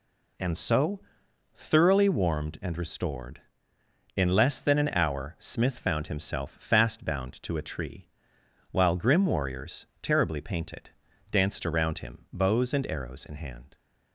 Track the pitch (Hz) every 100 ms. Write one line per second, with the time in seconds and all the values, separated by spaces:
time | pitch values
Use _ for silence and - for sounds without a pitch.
0 | _ _ _ _ 90 85 - 117 147 202
1 | - _ _ _ _ _ - 156 175 196
2 | 202 139 90 76 76 76 90 82 85 -
3 | 85 67 62 65 _ _ _ _ _ _
4 | _ - 90 95 131 - - 147 147 90
5 | 78 69 69 - - - 123 - - 78
6 | 76 73 - 69 69 - - 110 113 -
7 | 92 69 64 - - 82 - - 76 -
8 | _ _ _ _ _ _ _ 92 90 87
9 | 107 165 196 85 67 65 65 - - _
10 | - 151 90 76 - 85 80 - - _
11 | _ _ _ 101 98 - 85 80 80 80
12 | - - _ 90 95 113 123 143 - 76
13 | 64 65 - 73 71 60 60 _ _ _
14 | _